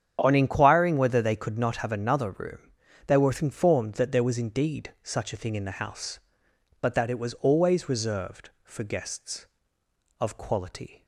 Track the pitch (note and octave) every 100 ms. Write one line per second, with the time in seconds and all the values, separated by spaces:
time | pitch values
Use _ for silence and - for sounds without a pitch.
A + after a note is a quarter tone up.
0 | _ - C3+ C#3 C3+ - C#3 E3 F3 C#3
1 | C3 B2 A2 G#2+ - A2 A#2 - A2+ G#2
2 | G#2+ C#3 G#2+ F2 E2+ - _ _ _ _
3 | - C#3 C#3 B2+ D3 - F3+ D3 G#2+ G#2
4 | B2+ C3 A#2+ A#2+ A2+ G#2 D#3 C3 - _
5 | - C3+ - - A#2 G#2+ G2 F#2 G#2 -
6 | - - _ _ _ _ _ _ B2 B2+
7 | A#2 B2 A#2+ - C3+ D#3 F3+ F3+ - A#2+
8 | A2 G2+ F2+ - - _ _ - G#2 G2
9 | - - - - - _ _ _ _ _
10 | _ _ A2 - - G#2+ F2+ - - -